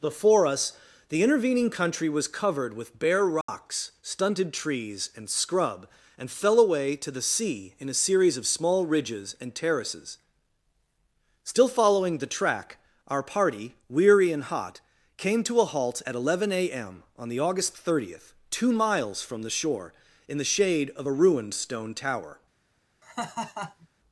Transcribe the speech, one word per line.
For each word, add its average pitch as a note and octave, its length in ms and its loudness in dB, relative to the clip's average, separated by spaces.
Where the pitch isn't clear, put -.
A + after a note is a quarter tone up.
Before G3 460 4
us, C#3 260 -2
the D#3+ 140 0
intervening B3 460 2
country E3+ 400 -2
was D3 180 0
covered C#3 480 -2
with A2+ 220 -12
bare F#3 280 2
rocks, - 680 -4
stunted F#3+ 500 -2
trees, A2+ 640 -6
and G#2+ 140 -14
scrub, A#2+ 580 -2
and B2+ 140 -12
fell G#3 280 4
away D3 360 4
to C#3+ 160 -10
the B2+ 100 -8
sea A#2 580 -4
in C#3 100 -10
a - 140 -2
series F#3 340 4
of A#2+ 100 -6
small F3+ 380 2
ridges A#2 560 -2
and B2+ 120 -10
terraces. B2 640 -4
Still B3+ 240 4
following G3 520 4
the - 80 -4
track, B2+ 500 -4
our C#3 140 -2
party, B2+ 520 -2
weary F#3 420 6
and D3 140 -4
hot, G#2 340 -6
came G#3+ 260 0
to A#3 160 2
a A3 60 6
halt B2+ 400 -4
at B2+ 100 -6
eleven F3 380 0
A F#3 180 0
M G2+ 320 -10
on A#2+ 120 -12
the A#2+ 100 -4
August F3+ 360 -2
thirtieth, A#2 600 -4
two A#3+ 220 2
miles G3+ 500 0
from A2+ 180 -8
the A2 100 -8
shore, G#2+ 440 -4
in C#3+ 80 -8
the C#3 80 -2
shade E3 460 2
of C#3+ 180 -6
a C#3 60 0
ruined C3+ 420 4
stone A2 400 -8
tower. A#2 460 -6